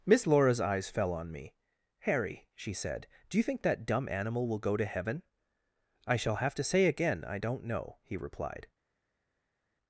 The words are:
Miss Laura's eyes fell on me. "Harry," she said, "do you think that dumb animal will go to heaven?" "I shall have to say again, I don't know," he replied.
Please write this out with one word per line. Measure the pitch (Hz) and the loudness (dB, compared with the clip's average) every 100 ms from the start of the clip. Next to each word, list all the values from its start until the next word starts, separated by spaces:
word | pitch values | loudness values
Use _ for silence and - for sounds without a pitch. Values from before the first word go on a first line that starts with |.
Miss | - 247 | 6 4
Laura's | 170 147 135 117 | 8 6 6 4
eyes | 95 98 95 | 2 0 0
fell | - 92 | -2 0
on | 85 82 | -2 -6
me. | 78 67 _ _ _ _ _ | -10 -14 _ _ _ _ _
"Harry," | - 143 98 - _ | -2 0 -2 -6 _
she | - - | -12 -8
said, | 95 - 58 - - _ | -6 -6 -6 -10 -20 _
"do | 196 | 0
you | |
think | 233 269 | 0 0
that | 175 - | 0 -2
dumb | 113 117 139 | 0 0 0
animal | 95 107 120 120 | -2 -2 -2 0
will | 107 | 0
go | 101 | 0
to | 104 | 0
heaven?" | 107 95 92 143 _ _ _ _ _ _ _ _ - | 0 -2 -2 -6 _ _ _ _ _ _ _ _ -4
"I | 120 | -2
shall | 120 104 | 0 -2
have | 127 | -2
to | - | -2
say | 139 185 185 | 0 4 2
again, | 147 165 90 | 2 -2 -2
I | - | -6
don't | 98 110 123 | -4 -4 -4
know," | 92 104 - - | -4 -4 -6 -14
he | _ | _
replied. | 95 71 - 73 - - _ _ _ _ _ _ _ _ _ _ _ | -6 -6 -6 -8 -8 -16 _ _ _ _ _ _ _ _ _ _ _